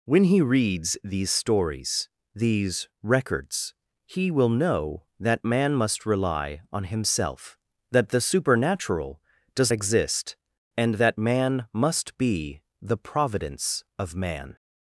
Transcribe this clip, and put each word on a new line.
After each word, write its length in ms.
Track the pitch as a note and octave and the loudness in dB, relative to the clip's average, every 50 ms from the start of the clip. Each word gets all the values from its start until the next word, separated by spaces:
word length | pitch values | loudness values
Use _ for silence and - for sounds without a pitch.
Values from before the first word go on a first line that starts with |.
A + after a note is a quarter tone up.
| _ | _
When 200 | - C#3 F#3 G3+ | 4 4 4 6
he 160 | E3+ G3 G3 | 6 6 4
reads 560 | D#3 A#2+ B2+ C3+ A#2+ G#2 F#2 E2+ D#2+ - - - - | 4 4 4 4 4 2 0 -2 -2 -4 -6 -6 -6
these 280 | G2+ F#2+ F#2+ F#2+ F#2 | -4 -2 -2 0 0
stories, 760 | - - - A#2+ A2 G2+ F2+ D#2+ C#2+ C2 C2 - - - - _ _ _ _ _ _ | -2 -2 0 2 2 2 2 0 -2 -6 -6 -6 -4 -6 -6 _ _ _ _ _ _
these 560 | G#2 A#2 A#2 A2 G#2 G2+ F#2+ F2 - - _ _ _ - | -2 0 2 2 2 0 -2 -4 -6 -8 _ _ _ -2
records, 720 | G#2 B2 C3 C3 - F2+ C#2 C2+ _ - - - - _ _ _ _ _ _ _ | 0 0 0 0 -2 -4 -6 -4 _ -8 -8 -8 -8 _ _ _ _ _ _ _
he 260 | _ - F#3 F#3 F#3 | _ -6 -4 -2 0
will 180 | D#3+ C#3 B2 A#2 | 2 2 4 4
know 540 | A#2 A#2+ D#3+ F3+ B2+ D#2+ D2+ D2+ D2+ E2+ _ _ _ _ | 4 2 2 2 0 0 -2 -4 -8 -10 _ _ _ _
that 260 | F#2+ A#2 A#2 - - | 0 0 0 0 0
man 300 | A2+ A#2 C3 C#3 C#3+ D3 | 0 0 2 0 0 0
must 300 | C3 A2 G#2+ - - - | 0 0 0 -2 -4 -2
rely 560 | G#2+ G#2+ G2 F#2+ F2+ D#2+ D2 D2 D2 D2 D2+ - _ - | -2 0 0 0 0 -2 -2 -4 -6 -8 -12 -14 _ -6
on 120 | G2+ F#2+ | -6 -6
himself, 720 | E2+ G#2+ A2 G#2+ - - - G2 D2+ C2 - - - - _ _ _ _ _ _ _ | -4 -4 -4 -2 0 0 0 0 -2 -4 -8 -16 -20 -20 _ _ _ _ _ _ _
that 180 | A#2+ B2+ A2+ - | 2 2 2 4
the 120 | - B2 | 0 0
supernatural 1000 | - - - F#3+ D3 C#3+ B2 A2+ B2 E3 G3 F#3 - - F#2+ E2 C#2+ C#2 C#2+ _ _ _ _ _ _ _ _ | 0 2 0 2 4 4 4 4 4 0 0 -2 -2 -4 -2 -2 -4 -6 -10 _ _ _ _ _ _ _ _
does 200 | B2+ C3 A2 | 0 2 2
exist, 640 | A#2+ A2 G#2 G2 A2+ G#2 D#2 - - - - - - _ _ _ _ _ _ _ _ | 2 0 0 2 2 2 2 2 -4 -6 -6 -10 -16 _ _ _ _ _ _ _ _
and 200 | - A#2 A#2 A2 | 0 0 0 2
that 220 | G2+ A#2 A2+ - | 4 2 2 2
man 500 | - G#2+ A#2 B2 B2+ C3 C3 C3 C3 A2+ - | 2 0 2 2 2 2 0 -2 -2 -6 -6
must 460 | - G#2+ C3 D#3+ D#3+ - - - _ | -2 0 0 0 0 -2 -6 -8 _
be 440 | - C3 B2 G#2 E2 D2+ D2 C#2+ - _ _ _ _ | -2 0 0 0 -2 -4 -6 -10 -14 _ _ _ _
the 160 | - G2+ A#2 | -4 -4 -4
providence 880 | G#2+ _ - - D3 D3 C3 G#2 F#2 F2 D2 C#2 - - - - - _ _ _ - | -4 _ -6 -2 -2 -2 0 -2 -4 -4 -6 -8 -8 -6 -6 -6 -8 _ _ _ -8
of 160 | G2+ E2+ D#2+ | -8 -6 -4
man. 420 | F#2 F#2 F2+ D#2+ C#2 C#2 C2+ - _ _ _ _ _ | -4 -4 -4 -4 -6 -10 -14 -16 _ _ _ _ _